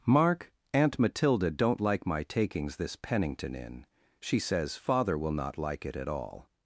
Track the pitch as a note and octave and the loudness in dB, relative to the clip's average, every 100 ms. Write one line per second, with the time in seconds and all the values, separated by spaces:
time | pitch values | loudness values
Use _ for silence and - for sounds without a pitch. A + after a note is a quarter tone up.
0 | - C#3 E3 F3 - _ _ C3+ D3 - | 6 6 6 2 -6 _ _ 2 2 4
1 | A2+ - D3 A#2+ F2+ D2 A#2 B2 G#2 G2+ | 0 4 2 4 2 2 0 2 0 0
2 | - D#2 D2+ - G#2+ E2 D2 - E2+ - | -2 -4 -2 -2 0 -2 -6 -4 -6 -6
3 | - A2+ D#2 C2+ D2 B1+ A#1+ B1 C2+ _ | -4 -2 0 -4 -8 -8 -10 -14 -18 _
4 | _ _ - A#2 - F2+ D2+ - - B2+ | _ _ -2 -2 0 -2 -2 -4 0 0
5 | G#2 D2+ D#2 D2+ C#2 D#2+ D2+ C#2+ - C2+ | 2 0 0 -2 -4 -4 -6 -4 -6 -6
6 | C2+ D2 G#1+ G1+ - _ | -6 -6 -6 -12 -20 _